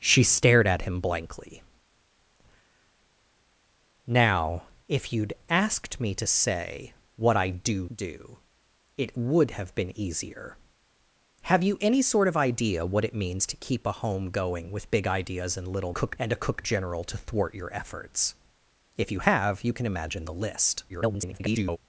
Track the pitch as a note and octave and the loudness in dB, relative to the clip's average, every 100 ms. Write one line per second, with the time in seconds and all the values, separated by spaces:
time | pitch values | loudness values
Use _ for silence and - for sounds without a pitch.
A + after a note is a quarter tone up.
0 | - - A#2 - B2+ A#2+ G2+ F2+ - F2+ | 6 6 6 6 8 8 6 2 0 -2
1 | F2+ E2+ E2+ - - - - _ _ _ | -2 -2 -6 -14 -16 -20 -20 _ _ _
2 | _ _ _ _ - _ _ _ _ _ | _ _ _ _ -20 _ _ _ _ _
3 | _ _ _ _ _ _ _ _ _ _ | _ _ _ _ _ _ _ _ _ _
4 | - A#2+ A2+ F#2 D#2+ F2 - - - C#3 | 0 4 6 4 0 -4 -8 -20 -4 -4
5 | - A#2 G#2 - - E3+ G#3+ - - - | 0 -2 -2 -6 0 0 2 -2 -8 -6
6 | A2+ F#2+ A2 - - F2+ F2 C#2+ - - | -4 -2 -2 0 0 -2 -6 -10 -14 -18
7 | _ - A2+ G#2+ F#2+ F#2 A#2+ G2+ F2 A2 | _ 0 2 4 2 -2 -2 -2 -4 -8
8 | F2+ D2+ - - _ _ _ _ _ - | -8 -8 -16 -20 _ _ _ _ _ -6
9 | B2 B2 A#2+ E3 C3+ - F#2+ - F#2 G2+ | -4 -2 0 2 2 0 -6 -4 -4 -4
10 | F#2+ D#2+ - - - - _ _ _ _ | -4 -4 -8 -12 -16 -18 _ _ _ _
11 | _ _ _ _ - F3+ F#3+ G3+ G#3 C4 | _ _ _ _ 2 4 4 2 4 4
12 | B3+ G#3+ F#3+ D#3+ C3+ A#2+ A2+ E2+ F2+ G2+ | 4 4 4 4 2 2 0 0 0 0
13 | G#2+ G#2+ F#2 F#2 - - - A#2+ G#2+ G2+ | 0 -2 -4 -2 -4 -4 -4 -2 -2 -4
14 | A2+ F#2+ F#2 G2 F#2 F2 E2+ G2+ - A2+ | -2 -2 -2 -2 -2 -4 -6 -8 0 0
15 | F#2+ F#2+ F#2 F#2 F2+ F#2+ F2+ F#2+ F#2 F2 | 2 -2 -2 -6 -4 -4 -4 -4 -4 -2
16 | A#2+ - A#2 G#2+ - - - G#2 F#2 E2+ | -4 -2 -4 -2 -2 -4 -2 -2 -2 -4
17 | F2 - - G#2+ E2+ F#2 E2+ G2+ - - | -6 -8 -2 0 0 -2 -8 -8 -8 -12
18 | - - - - _ _ _ _ _ - | -8 -4 -4 -6 _ _ _ _ _ -6
19 | G#2+ F#2+ - E3 G2+ F#2+ A#2+ A2+ A#2 F2+ | -4 0 2 2 2 0 -4 -2 -2 -2
20 | D#2+ F#2 D#2+ E2+ G#2 - - - - E2+ | -4 -6 -8 -6 -6 -2 -2 -2 -8 -2
21 | A2 G2+ F#2 F#2 F#2 A2+ F#2 E2+ | -2 -2 -6 -4 0 0 0 -2